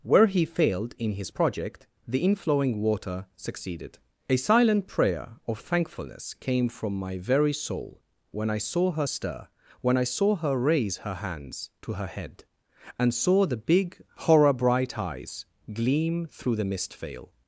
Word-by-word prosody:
Where 220 Hz, -, +8 dB
he 190 Hz, -5 st, +2 dB
failed 120 Hz, -, 0 dB
in 110 Hz, -2 st, -2 dB
his 100 Hz, -3 st, -5 dB
project, -, -, -2 dB, 0.2 s
the 130 Hz, +5 st, -1 dB
inflowing 145 Hz, -, +2 dB
water 95 Hz, -3 st, -2 dB
succeeded. 85 Hz, 0 st, -8 dB, 0.3 s
A 130 Hz, -, +4 dB
silent 210 Hz, -, +5 dB
prayer -, -, 0 dB, 0.2 s
of 110 Hz, -2 st, -2 dB
thankfulness 170 Hz, +4 st, -4 dB
came 125 Hz, -1 st, 0 dB
from 110 Hz, -3 st, -5 dB
my 95 Hz, -1 st, -5 dB
very 135 Hz, +10 st, +2 dB
soul 150 Hz, -, -6 dB, 0.3 s
when 110 Hz, +1 st, -3 dB
I 110 Hz, -, -1 dB
saw 175 Hz, -, +1 dB
her 150 Hz, -2 st, -1 dB
stir 140 Hz, -, -4 dB, 0.3 s
when 125 Hz, 0 st, +3 dB
I 125 Hz, -, +2 dB
saw 200 Hz, +12 st, +2 dB
her 145 Hz, -5 st, 0 dB
raise 125 Hz, -, +2 dB
her 95 Hz, -2 st, -6 dB
hands 85 Hz, -8 st, -7 dB
to -, -, -6 dB
her -, -, -5 dB
head -, -, -11 dB, 0.5 s
and 125 Hz, -1 st, +3 dB
saw 185 Hz, +11 st, +5 dB
the 125 Hz, -9 st, -2 dB
big, 175 Hz, -, +1 dB
horror 150 Hz, -4 st, +6 dB
bright 125 Hz, 0 st, +1 dB
eyes 95 Hz, -7 st, -6 dB, 0.3 s
gleam 155 Hz, +10 st, 0 dB
through 125 Hz, -5 st, -3 dB
the 105 Hz, -1 st, -1 dB
mist 95 Hz, -1 st, -3 dB
veil. -, -, -11 dB
125 Hz, 160 wpm, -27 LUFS, 105-165 Hz, 0.5 s, Where